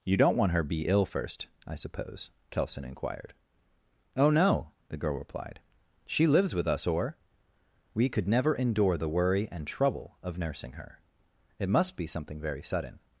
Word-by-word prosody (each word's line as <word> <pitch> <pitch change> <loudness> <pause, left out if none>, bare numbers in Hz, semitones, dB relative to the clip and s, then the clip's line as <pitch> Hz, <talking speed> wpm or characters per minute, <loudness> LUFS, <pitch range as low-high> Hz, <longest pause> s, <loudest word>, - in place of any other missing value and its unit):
"You 95 0 +2
don't - - +6
want 100 -4 +4
her 85 -1 +2
be 80 +1 -3
ill 100 +1 +5
first, - - -5 0.2
I - - -7
suppose," - - -7 0.2
Kelson 70 - -2
inquired. 65 +1 -8 0.8
"Oh, 140 +3 +7
no!" 155 - +4 0.2
the 75 - -7
girl 75 -1 -2
replied, 70 0 -9 0.5
"she 160 - +4
lives 170 +5 +5
with 85 - 0
us - - +2
or - - 0 0.8
we 120 +5 +3
could 105 -6 -2
never 130 +8 +4
endure 105 -8 +2
the 80 - -2
worry 90 +5 +2
and 80 -4 -8
trouble - - -1
of 90 -1 -6
nursing 75 -7 -5
her. - - -14 0.6
It 95 - -2
must 185 - +3
be 85 - -4
something 75 -2 -5
very 75 -2 -5
sudden." - - -4
90 Hz, 175 wpm, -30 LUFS, 80-115 Hz, 0.8 s, Oh